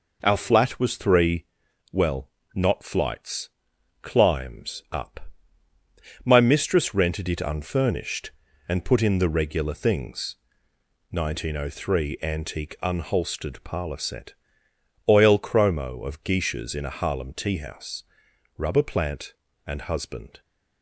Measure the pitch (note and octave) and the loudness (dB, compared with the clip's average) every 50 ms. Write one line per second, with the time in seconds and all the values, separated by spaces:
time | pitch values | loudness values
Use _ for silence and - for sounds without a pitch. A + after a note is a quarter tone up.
0 | _ _ _ _ - G#2 G#2 G2 - - A#2 A2 B2 - - - C3 A#2 - - | _ _ _ _ 2 2 2 2 2 4 6 6 6 4 0 -2 -2 -2 -2 -2
1 | - G2+ F#2 F2 E2+ E2+ E2+ E2+ _ _ _ _ _ _ _ _ _ _ - F#2 | 2 4 6 6 6 4 0 -2 _ _ _ _ _ _ _ _ _ _ 0 0
2 | F2 D#2 C#2 C2+ C2 _ _ _ _ _ _ F#2 F2+ F#2 - _ - - - F#2 | 0 0 0 -4 -8 _ _ _ _ _ _ 0 2 2 2 _ -4 -4 -2 0
3 | D2 B1 A1 - _ - - - - _ _ _ _ _ _ _ _ _ _ _ | 0 0 -4 -8 _ -12 -12 -12 -12 _ _ _ _ _ _ _ _ _ _ _
4 | - - - B2 G#2+ F#2 D#2 C2+ C2 B1+ A1+ G1+ - - - - _ _ - C#2+ | -18 0 4 6 6 6 4 0 -6 -10 -14 -14 -16 -16 -16 -16 _ _ -8 -8
5 | A1+ _ _ - - - - _ _ _ _ _ _ _ _ _ _ _ _ _ | -8 _ _ -14 -14 -14 -14 _ _ _ _ _ _ _ _ _ _ _ _ _
6 | _ - - - - B2 B2 B2 A#2+ A#2 C#3+ D3+ - - - F3+ - - - G2 | _ -20 -20 -8 2 6 6 6 8 6 4 2 2 2 2 2 2 2 2 2
7 | F2+ F2 F2 - F2+ F2+ F2 - - D2 D2+ D#2 D2 - - C3+ C3+ B2 E2+ - | 2 2 0 -2 -4 -4 -4 -2 -4 -6 -6 -6 -8 -4 -2 0 0 0 -2 -2
8 | - - - - - - - _ _ _ _ _ _ - F#2 F2+ - - C3 A2 | -6 -8 -10 -10 -10 -14 -18 _ _ _ _ _ _ -4 -4 -2 2 2 2 2
9 | A2+ G#2+ G2 F#2 F#2 E2 D#2 D#2+ D#2 D#2 - E2 D2 D#2 - - - A#2+ G2 D2 | 4 2 2 2 2 2 2 0 -2 0 -2 -4 -4 -4 -6 -2 0 0 0 0
10 | B1 - - - - - - _ _ _ _ _ _ _ _ _ _ _ _ _ | -4 -8 -10 -12 -12 -12 -12 _ _ _ _ _ _ _ _ _ _ _ _ _
11 | _ _ - F2 D#2+ D2+ D#2 - - D#2+ D2+ D2 D2 C#2+ - - - - G2 E2+ | _ _ -4 -2 -2 -2 -4 -4 -6 -6 -4 -4 -6 -6 -8 -8 -2 0 0 0
12 | D2+ C#2+ - - - D#2+ D#2 D#2+ D#2 - - D#2+ D2+ - - _ - F2+ F2+ F2 | 0 -2 -4 -6 -4 -4 -4 -4 -6 -6 -6 -8 -8 -8 -10 _ -4 -2 -2 -2
13 | - - - F#2 E2 - - - - D2+ C#2 - _ - - F2+ F2+ E2 C#2+ - | -4 -2 -2 -2 -2 -2 -8 -8 -10 -10 -10 -12 _ -10 -8 -8 -6 -8 -8 -8
14 | - - - A1 G#1 - _ _ _ _ _ _ _ _ _ _ _ _ _ _ | -8 -10 -10 -12 -14 -18 _ _ _ _ _ _ _ _ _ _ _ _ _ _
15 | _ - G#2 G#2 G#2+ A2 G#2 G2+ - - - A2+ G#2 G2+ E2+ D2 C2+ B1+ B1+ B1 | _ 6 8 8 8 8 6 6 2 0 2 4 4 4 2 -2 -6 -6 -8 -8
16 | G#1+ C#2 C#2 - _ - F#2+ F2+ - - - A#1 A1+ B1 - D2 C#2+ C#2 - - | -8 -10 -10 -8 _ -2 -2 0 0 -4 -6 -6 -8 -8 -8 -6 -6 -8 -6 -4
17 | F2+ D#2+ C#2+ C2 B1+ C2+ C#2 - - G2+ G2 D#2+ C#2+ A#1 - - - - - - | -4 -4 -4 -4 -8 -10 -12 -6 -4 -4 -4 -4 -6 -10 -14 -16 -16 -14 -14 -14
18 | _ _ _ _ _ _ _ _ _ _ _ - D2+ D#2 F2+ C#3+ D3 - - G2+ | _ _ _ _ _ _ _ _ _ _ _ -6 -6 0 0 0 0 0 -2 -2
19 | D#2+ D2 C#2+ - - - _ _ _ _ _ _ _ D#2+ D2 C#2+ - - E2+ D2+ | -2 -2 -4 -8 -12 -18 _ _ _ _ _ _ _ -8 -8 -8 -6 -6 -6 -6
20 | - _ - A1+ A1 - - - _ _ _ _ _ _ _ _ | -6 _ -12 -12 -12 -14 -20 -20 _ _ _ _ _ _ _ _